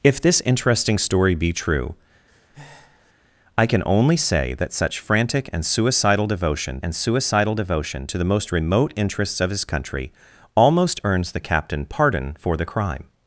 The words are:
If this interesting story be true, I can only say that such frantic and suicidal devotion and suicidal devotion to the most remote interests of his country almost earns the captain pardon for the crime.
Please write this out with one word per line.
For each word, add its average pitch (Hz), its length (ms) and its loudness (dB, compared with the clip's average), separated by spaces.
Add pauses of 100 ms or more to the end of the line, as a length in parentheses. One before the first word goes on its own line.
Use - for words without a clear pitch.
If 139 160 4
this 170 220 2
interesting 120 560 2
story 95 380 2
be 85 180 0
true, 71 400 -2 (1600)
I 113 100 4
can 98 180 2
only 120 300 4
say 69 440 0
that - 140 -4
such - 280 -4
frantic 117 520 0
and 82 120 -2
suicidal 107 640 2
devotion 78 560 -2
and 82 120 -4
suicidal 110 600 0
devotion 78 520 -4
to - 120 -6
the 87 60 0
most 101 280 0
remote 90 440 0
interests 101 440 -2
of 92 80 2
his 98 160 -4
country 69 480 -6 (420)
almost 165 500 4
earns 90 280 0
the 85 80 -6
captain 76 460 -2
pardon 78 520 0
for 85 200 -2
the 82 80 -2
crime. 95 380 -4 (220)